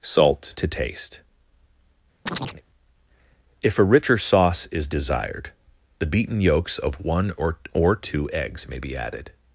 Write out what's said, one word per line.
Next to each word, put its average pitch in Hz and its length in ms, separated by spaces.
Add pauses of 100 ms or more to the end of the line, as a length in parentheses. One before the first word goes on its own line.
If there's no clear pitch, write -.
Salt - 520
to - 100
taste. - 540 (2500)
If 113 160
a 107 40
richer 117 360
sauce 90 480
is 78 200
desired 64 680 (480)
the - 60
beaten 107 360
yolks 80 340
of - 240
one 87 380
or 80 180 (160)
or 87 240
two 73 340
eggs - 380
may 65 100
be 65 160
added. 60 360 (240)